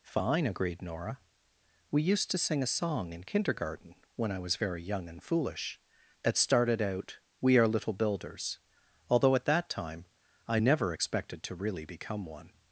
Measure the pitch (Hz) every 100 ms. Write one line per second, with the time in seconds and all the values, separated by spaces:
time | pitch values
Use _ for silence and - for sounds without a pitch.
0 | - - 95 156 139 92 92 85 90 82
1 | 90 127 _ _ _ _ _ _ _ 147
2 | 156 202 - 185 - 147 131 - 170 143
3 | 87 85 90 - 190 - 80 80 82 -
4 | _ - 110 95 90 - 101 87 87 101
5 | 87 82 - 170 117 80 - - _ _
6 | _ _ 117 - - 123 120 110 101 95
7 | - - _ _ 131 127 113 110 - 98
8 | 110 98 82 - - - _ _ _ _
9 | _ 120 135 131 - 160 - - 82 82
10 | 87 _ _ _ - 110 113 147 101 80
11 | - 104 - 80 - 85 104 90 80 85
12 | - 107 85 76 85 _ _